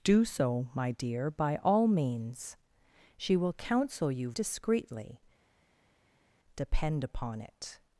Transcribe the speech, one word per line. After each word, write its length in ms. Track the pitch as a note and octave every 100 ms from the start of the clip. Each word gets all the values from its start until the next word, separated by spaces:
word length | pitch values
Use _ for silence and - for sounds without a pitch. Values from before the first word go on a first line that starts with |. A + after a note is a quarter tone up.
Do 220 | - G#3
so, 420 | A3+ - B2+ B2 B2
my 180 | C3 B2
dear, 380 | A#2+ A#2+ A#2+ C#3+
by 280 | D3+ D3+ D3+
all 300 | - G#3 A3+
means. 680 | F#3 C3+ A#2+ A2+ B2 - - _ _ _ _ - -
She 200 | - F#3
will 160 | F3
counsel 580 | - - A#3+ C4+ - D3
you 200 | B2+ B2
discreetly, 920 | A#2 G#3+ - - A3+ - A2+ G#2 - _ _ _ _ _ _ _ _ _ _ _ _ _
depend 480 | - - - D#3 D3+
upon 380 | C3 - A#2+ A2
it." 420 | - _ - - _